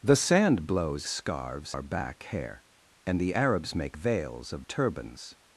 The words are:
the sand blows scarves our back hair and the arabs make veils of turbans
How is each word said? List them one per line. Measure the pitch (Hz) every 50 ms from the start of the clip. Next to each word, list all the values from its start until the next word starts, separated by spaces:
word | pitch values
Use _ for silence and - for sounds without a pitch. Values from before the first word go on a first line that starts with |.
| -
the | 107 143
sand | - - - 175 185 214 190 131 90 78
blows | - 95 90 85 78 71 73 -
scarves | - - - - - 87 67 64 64 64 71 76 -
our | - 67
back | 69 71 80 90 64 62 69 - -
hair | - - 87 67 55 50 - _ _ _ _ _ _ _ _ _
and | 92 92 87
the | 90 92 -
arabs | 117 135 135 110 87 78 - -
make | 85 73 69
veils | - 73 85 120 117 92 76 64 60 60 62 - -
of | 71
turbans | 65 - - - 135 113 73 69 58 55 60 - - - - _ _ _ _